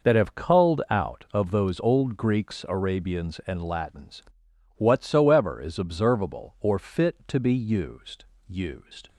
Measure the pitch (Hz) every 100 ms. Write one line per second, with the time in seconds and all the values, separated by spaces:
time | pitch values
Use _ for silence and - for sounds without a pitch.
0 | 123 110 98 - - 180 175 147 - 104
1 | 80 - - 104 92 104 98 90 113 131
2 | 131 107 113 104 104 - - 95 95 92
3 | 90 87 85 - - 90 85 82 78 73
4 | 78 - - _ _ _ _ _ 110 131
5 | - 151 147 151 95 60 73 - 87 82
6 | 113 120 92 62 55 _ 101 98 - -
7 | 165 - - 143 123 123 110 107 76 -
8 | - - - _ - 92 87 71 _ -
9 | -